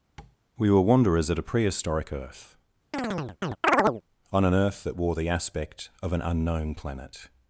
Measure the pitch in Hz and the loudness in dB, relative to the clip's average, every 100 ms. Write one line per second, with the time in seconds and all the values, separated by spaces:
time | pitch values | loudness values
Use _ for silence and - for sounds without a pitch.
0 | _ - - _ _ - 107 98 92 127 | _ -20 -20 _ _ 0 4 6 6 4
1 | 110 82 80 82 - 117 104 - 85 78 | 4 2 0 -2 -2 -2 0 -2 -4 -4
2 | 76 71 65 - - _ _ _ _ 285 | -4 -10 -10 -18 -20 _ _ _ _ -8
3 | 233 185 123 87 170 - - 349 285 110 | -6 -6 -8 -8 -8 -2 2 4 2 0
4 | _ _ _ 98 92 92 98 - 82 87 | _ _ _ 2 4 4 2 0 -8 -2
5 | 87 82 82 87 - 80 76 - - _ | -2 0 -2 -2 -4 -8 -8 -12 -20 _
6 | 87 85 87 82 82 82 78 73 73 67 | -4 -4 -2 -2 -2 -2 -4 -8 -10 -12
7 | 67 - - _ | -14 -18 -20 _